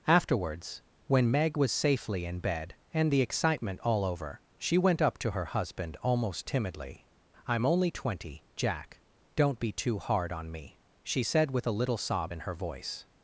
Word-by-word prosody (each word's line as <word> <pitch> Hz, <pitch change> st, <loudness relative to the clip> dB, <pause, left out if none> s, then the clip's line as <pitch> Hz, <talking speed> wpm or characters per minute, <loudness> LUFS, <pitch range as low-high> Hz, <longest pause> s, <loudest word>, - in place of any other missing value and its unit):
Afterwards, 90 Hz, -, +3 dB, 0.3 s
when 130 Hz, -3 st, +5 dB
Meg 150 Hz, +4 st, +2 dB
was 140 Hz, -6 st, +3 dB
safely 115 Hz, -, +1 dB
in 90 Hz, +1 st, -5 dB
bed 85 Hz, -2 st, -3 dB, 0.2 s
and 160 Hz, -1 st, +3 dB
the 135 Hz, -1 st, +6 dB
excitement 120 Hz, -, 0 dB
all 110 Hz, -4 st, +1 dB
over, 85 Hz, -6 st, -5 dB
she 175 Hz, -, +2 dB
went 180 Hz, -2 st, +4 dB
up -, -, +3 dB
to -, -, -1 dB
her -, -, -3 dB
husband 85 Hz, -3 st, -4 dB
almost 120 Hz, -8 st, 0 dB
timidly. 110 Hz, -10 st, -4 dB, 0.4 s
"I'm 120 Hz, 0 st, +1 dB
only 175 Hz, +3 st, +4 dB
twenty; 85 Hz, -, -6 dB
Jack; -, -, -3 dB, 0.4 s
don't 140 Hz, -5 st, +3 dB
be 115 Hz, -3 st, -1 dB
too 115 Hz, -2 st, -1 dB
hard 90 Hz, -2 st, -1 dB
on 80 Hz, -1 st, -7 dB
me!" 80 Hz, -3 st, -12 dB, 0.2 s
she 130 Hz, -, 0 dB
said 155 Hz, +4 st, +3 dB
with 130 Hz, -2 st, -1 dB
a 115 Hz, -, +2 dB
little 120 Hz, +2 st, 0 dB
sob 85 Hz, -4 st, -2 dB
in 85 Hz, -2 st, -8 dB
her 90 Hz, +1 st, -5 dB
voice. 85 Hz, -5 st, -6 dB
115 Hz, 175 wpm, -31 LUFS, 90-140 Hz, 0.4 s, the